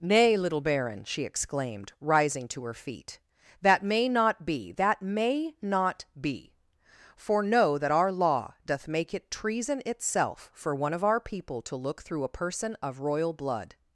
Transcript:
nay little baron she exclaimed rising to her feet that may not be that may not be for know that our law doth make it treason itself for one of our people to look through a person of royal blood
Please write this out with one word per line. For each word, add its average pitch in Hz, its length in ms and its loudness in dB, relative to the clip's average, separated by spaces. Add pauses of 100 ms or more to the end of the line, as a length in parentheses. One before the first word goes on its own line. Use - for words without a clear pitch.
nay 220 320 6
little 170 260 0
baron 127 420 0
she 139 220 -4
exclaimed 117 760 -6
rising 147 480 2
to 131 140 -10
her 117 100 -8
feet - 460 -12 (420)
that 190 220 6
may 220 260 2
not 220 380 2
be 117 240 -4
that 196 320 0
may 240 580 -2
not 190 440 -2 (140)
be 135 360 -6 (600)
for 208 280 0
know 202 340 4
that 143 140 0
our 175 200 4
law 165 440 0 (100)
doth 143 220 -4
make 160 260 -2
it - 160 -8
treason 240 560 -4
itself - 720 -2
for - 180 -4
one 147 220 -2
of 175 80 -2
our 214 160 2
people 170 420 -8
to - 140 -8
look 131 260 -4
through 151 220 -4
a 127 60 -2
person 214 520 -6
of 135 180 -6
royal 147 320 0
blood 135 440 -6 (200)